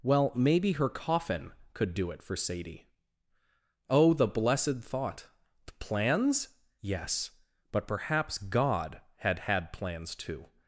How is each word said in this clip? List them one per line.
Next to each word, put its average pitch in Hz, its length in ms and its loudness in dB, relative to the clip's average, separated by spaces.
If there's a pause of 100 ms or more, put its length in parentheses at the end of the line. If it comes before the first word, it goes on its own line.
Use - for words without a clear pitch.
Well, 139 320 4
maybe 170 380 4
her 139 160 0
coffin 104 600 -2 (220)
could 92 200 -2
do 90 160 -2
it - 140 -12
for 95 120 -6
Sadie. 82 500 -6 (1040)
Oh 160 260 8
the 135 120 4
blessed 127 500 2
thought! 131 520 -6 (480)
Plans? 156 800 0 (220)
YES, 95 520 -4 (420)
but 104 120 0
perhaps - 520 -2
God 101 640 0 (160)
had 92 240 0
had 92 320 -2
plans 85 420 -8
too. 69 340 -10 (200)